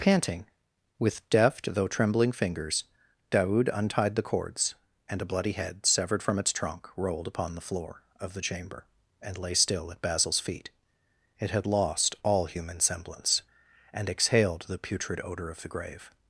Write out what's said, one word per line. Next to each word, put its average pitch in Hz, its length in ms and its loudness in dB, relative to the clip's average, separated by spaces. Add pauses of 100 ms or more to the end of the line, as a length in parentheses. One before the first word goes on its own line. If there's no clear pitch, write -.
Panting, 170 460 2 (500)
with - 320 0
deft, 113 460 6
though 98 120 2
trembling 113 440 4
fingers, 82 540 -2 (440)
Daoud 104 420 4
untied 104 440 0
the 110 80 2
cords - 500 -2 (340)
and 98 140 -4
a 92 60 -6
bloody 92 240 0
head, 92 340 -6
severed 98 380 2
from 101 160 2
its - 120 0
trunk, - 460 -6
rolled 87 300 -2
upon 87 260 -4
the 85 80 -8
floor - 400 -6 (180)
of 92 140 -8
the 98 80 -8
chamber, 90 460 -8 (340)
and 92 160 -8
lay 90 160 -6
still 87 380 0
at 87 100 -12
Basil's 85 380 0
feet. - 320 -8 (680)
It 98 120 -2
had 98 160 0
lost 98 580 0
all 101 220 4
human 85 340 -10
semblance - 640 0 (500)
and 101 180 -4
exhaled 92 600 4
the 90 80 -6
putrid - 460 -6
odor 90 260 -8
of 82 140 -12
the 82 60 -12
grave. 85 420 -10 (200)